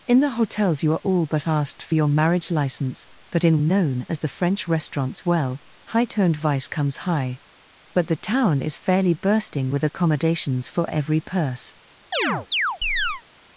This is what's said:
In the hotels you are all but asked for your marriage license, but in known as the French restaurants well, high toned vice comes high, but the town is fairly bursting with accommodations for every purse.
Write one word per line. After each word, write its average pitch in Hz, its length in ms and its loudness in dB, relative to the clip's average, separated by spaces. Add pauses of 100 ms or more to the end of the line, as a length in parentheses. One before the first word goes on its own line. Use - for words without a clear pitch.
In 240 120 6
the 285 120 2
hotels 208 500 0
you 151 120 2
are - 120 -4
all 180 220 2
but 151 200 -2
asked 151 360 -2
for - 120 0
your 156 140 4
marriage 160 440 2
license, 139 580 -2 (220)
but 160 120 0
in 160 180 4
known 151 480 0
as 165 120 -2
the - 60 -2
French - 400 -2
restaurants 151 580 -2
well, 143 360 0 (240)
high 233 200 0
toned 185 300 2
vice 147 320 0
comes 143 300 -2
high, 131 420 -2 (540)
but 175 140 2
the 160 100 0
town 202 460 0
is 156 160 -4
fairly 185 340 2
bursting 175 560 0
with 139 140 0
accommodations 151 880 0
for - 200 -2
every 151 320 0
purse. 143 540 -4 (1800)